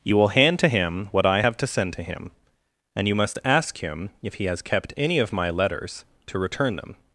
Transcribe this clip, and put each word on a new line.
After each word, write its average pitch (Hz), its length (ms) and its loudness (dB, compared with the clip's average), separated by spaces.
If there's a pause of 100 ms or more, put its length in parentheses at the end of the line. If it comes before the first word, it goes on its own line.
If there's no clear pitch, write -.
"You 104 140 2
will 104 120 6
hand 147 300 6
to 175 100 4
him 92 440 0
what 95 140 2
I 95 160 4
have 117 180 0
to 135 100 -4
send 92 280 -2
to 87 100 -10
him; 85 280 -12 (680)
and 101 100 0
you 104 80 2
must 104 300 0
ask 147 320 2
him, 80 320 -8 (120)
if 101 120 -8
he 104 100 -6
has 87 180 -2
kept - 360 -2
any 156 220 0
of 110 120 -2
my 87 180 0
letters, 90 540 -4 (220)
to - 120 -8
return 98 380 -2
them." - 220 -12 (160)